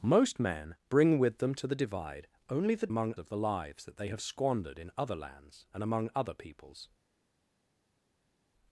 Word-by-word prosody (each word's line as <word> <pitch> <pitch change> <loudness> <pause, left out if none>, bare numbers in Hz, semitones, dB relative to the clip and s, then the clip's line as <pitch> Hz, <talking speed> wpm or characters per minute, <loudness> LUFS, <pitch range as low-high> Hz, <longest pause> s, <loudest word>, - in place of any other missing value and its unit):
Most 235 - +6
men 85 -7 -2
bring 150 +2 +8
with 120 -3 +4
them 130 +1 +1
to 135 - -4
the 140 - 0
Divide 95 - -4 0.2
only 175 - +2
the 225 - -1
among 110 0 -1
of - - -12
the 105 - -6
lives 95 -9 -3
that - - -17
they 105 -1 -5
have 105 +1 -6
squandered 125 - -1
in 85 +2 -13
other - - -2
lands 70 -1 -15
and 100 - -6
among 110 +1 -1
other 135 -2 -1
peoples. - - -16
110 Hz, 170 wpm, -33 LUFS, 90-135 Hz, 0.2 s, bring